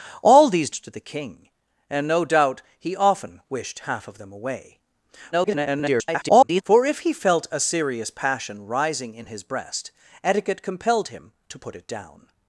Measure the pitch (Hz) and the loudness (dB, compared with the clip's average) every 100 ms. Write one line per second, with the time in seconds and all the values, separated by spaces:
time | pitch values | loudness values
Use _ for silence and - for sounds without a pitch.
0 | - - - 277 302 180 139 - - 107 | -20 2 8 8 8 2 -2 -8 -14 -16
1 | - 147 135 131 _ _ _ _ _ 143 | -12 -12 -12 -16 _ _ _ _ _ -6
2 | 147 165 156 160 139 131 _ _ 165 185 | 0 0 2 4 4 0 _ _ -8 2
3 | 202 190 95 87 _ 131 101 - - 117 | 2 2 -4 -16 _ -8 -8 -12 -8 -8
4 | - 101 98 101 123 117 - _ _ _ | -8 -16 -18 -10 -8 -8 -12 _ _ _
5 | _ - - 170 185 202 143 143 143 123 | _ -20 -4 0 0 0 -2 -2 2 0
6 | - 165 - 233 269 180 - 226 269 294 | 0 -4 4 4 4 2 4 4 4 -2
7 | 339 294 196 170 - 151 - 170 143 120 | -4 0 2 2 0 -6 -4 -2 -2 -4
8 | 107 - 135 127 - 104 101 123 156 139 | -8 -4 -4 -2 -6 -12 -6 -2 -2 -4
9 | 120 110 104 107 - 127 85 - - _ | -10 -14 -14 -14 -8 -8 -8 -12 -12 _
10 | _ - 180 202 202 185 - 185 226 233 | _ -4 0 0 -2 -6 -6 -4 0 0
11 | 185 107 82 _ _ 131 120 90 - 110 | -2 -12 -20 _ _ -16 -14 -16 -12 -12
12 | 85 73 _ _ | -12 -20 _ _